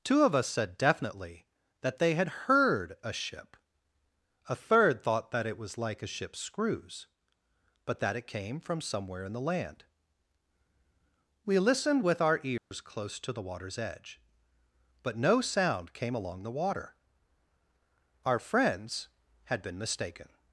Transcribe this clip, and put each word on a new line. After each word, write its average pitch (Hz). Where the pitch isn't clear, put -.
Two 294
of 233
us 131
said 101
definitely 98
that 131
they 170
had 170
heard 180
a 110
ship; -
a 131
third 214
thought 110
that 117
it 107
was 107
like 113
a 104
ship's -
screws, -
but 120
that 104
it 123
came 113
from 165
somewhere 95
in 98
the 123
land. 135
We 196
listened 262
with 175
our 156
ears 123
close -
to -
the 120
water's 92
edge, -
but 113
no 180
sound 147
came 120
along 92
the 113
water. 170
Our 123
friends 113
had 117
been 90
mistaken. 92